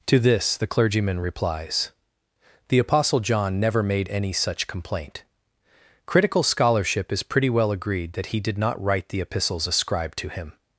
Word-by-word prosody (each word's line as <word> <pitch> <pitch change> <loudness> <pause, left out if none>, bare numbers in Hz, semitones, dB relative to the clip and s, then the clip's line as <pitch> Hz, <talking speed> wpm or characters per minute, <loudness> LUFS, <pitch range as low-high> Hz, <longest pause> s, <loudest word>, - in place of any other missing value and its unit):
To 135 - +6
this 120 -5 +3
the 110 - -3
clergyman 105 -5 +1
replies: 85 -2 -2 0.8
"The 125 - +5
Apostle 150 +2 +3
John 100 -3 0
never 110 0 +2
made 100 -1 -1
any 100 -2 -3
such - - 0
complaint. 85 -4 -8 0.8
Critical 180 -1 +3
scholarship 110 -8 +2
is 100 - -1
pretty 135 -1 +1
well 115 -3 +2
agreed 90 -4 -4
that 95 - -6
he 110 - -3
did 105 0 -4
not 110 -1 -1
write 100 -2 -1
the 95 - -3
epistles 90 -2 -1
ascribed - - 0
to - - -6
him." - - -10
100 Hz, 160 wpm, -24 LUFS, 95-115 Hz, 0.8 s, To